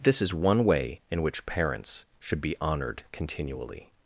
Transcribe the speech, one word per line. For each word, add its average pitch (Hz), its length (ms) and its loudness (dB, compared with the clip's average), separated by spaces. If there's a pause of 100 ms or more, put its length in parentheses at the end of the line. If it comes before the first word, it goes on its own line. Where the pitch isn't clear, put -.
This 135 160 6
is 90 140 0
one 98 320 4
way 73 360 2 (100)
in 85 100 0
which 78 240 -2
parents 69 600 -2 (120)
should - 240 -4
be 76 180 -4
honored 71 520 -4
continually. 67 800 -8 (140)